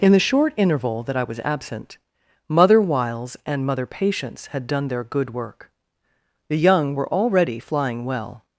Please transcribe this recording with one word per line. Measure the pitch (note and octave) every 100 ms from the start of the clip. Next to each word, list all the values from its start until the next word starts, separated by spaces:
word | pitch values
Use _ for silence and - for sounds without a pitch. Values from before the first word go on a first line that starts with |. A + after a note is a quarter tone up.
In | G3
the | G3
short | - C4+ D4+ D4+
interval | F#3+ D3 B2 A2+
that | A#2+
I | C3
was | A#2 A#2
absent | C#3 D3 - A2 - - _ _ _ _ _
mother | D#3 F#3+ A3
wiles | F#3+ C#3 A#2+ A#2 B2 -
and | - C#3+ C3+
mother | C3
patience | B2+ - G3 F#3+ B2 - -
had | C#3+
done | A#2+ C#3+ C#3
their | B2
good | A#2 C#3+ C3+
work. | B2 A2+ _ - _ _ _ _ _ _ _ _
The | D3+
young | F3 F#3 C#3+
were | C#3 -
already | F#3 A#3 F#3+ D#3 A2+
flying | - D3 C3+ A#2
well. | B2 B2+ A2 A#2 _